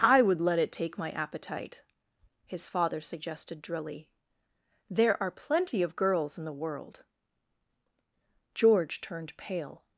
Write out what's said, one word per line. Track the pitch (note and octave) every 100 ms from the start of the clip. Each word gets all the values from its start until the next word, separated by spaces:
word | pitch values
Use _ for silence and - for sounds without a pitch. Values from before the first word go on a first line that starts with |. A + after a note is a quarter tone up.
"I | A3 C4
would | G#3+ E3+
let | F3 E3+
it | D#3
take | - E3 -
my | D#3+
appetite," | - D#3 - - D#3+ - - _ _ _ _ _ _
his | _ F3 -
father | F3+ E3+ D#3
suggested | - D#3+ E3 D#3 - D#3
drily. | D#3+ E3 D#3 D3+ D#3 _ _ _ _ _ _ _ _
"There | F#3 A3+ -
are | F#3+
plenty | - - D#4+ F#4 G#3+
of | E3+ -
girls | F#3+ F#3 D3 -
in |
the | D#3
world!" | C#3 D#3+ C#3+ - - _ _ _ _ _ _ _ _ _ _ _ _ _ _ _
George | - A3+ G#3 D#3 -
turned | - E3 D#3+
pale. | - - F3+ C#3 - _